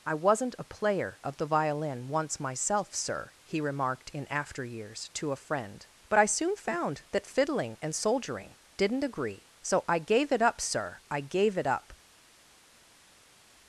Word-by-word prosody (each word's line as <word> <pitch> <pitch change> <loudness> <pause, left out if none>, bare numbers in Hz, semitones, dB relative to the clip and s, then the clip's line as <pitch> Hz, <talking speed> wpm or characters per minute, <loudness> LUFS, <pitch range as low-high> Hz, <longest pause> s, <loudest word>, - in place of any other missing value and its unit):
"I 160 - 0
wasn't 215 +9 +4
a - - -8
player 210 -4 -1
of 140 0 -6
the 160 - -1
violin 150 -4 +1
once 155 +2 -1
myself, 155 +9 0
sir," - - -2
he 160 - -3
remarked 135 -3 -2
in 145 -4 -8
after 145 -2 -3
years 110 -2 -9
to 155 -4 -2
a - - -1
friend; 130 -7 -6 0.2
"but 215 - +7
I 210 - +11
soon 320 - +2
found 345 -4 -3
that - - -1
fiddling 250 - +1
and 155 0 -4
soldiering 235 - -1 0.2
didn't 235 +8 +2
agree 115 - -4
so - - +2
I 170 0 +5
gave 235 - +3
it 250 -3 +4
up, 235 -1 +5
sir! - - -1
I 145 -1 -1
gave 185 +8 +2
it - - 0
up!" - - 0
155 Hz, 165 wpm, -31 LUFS, 140-215 Hz, 0.2 s, I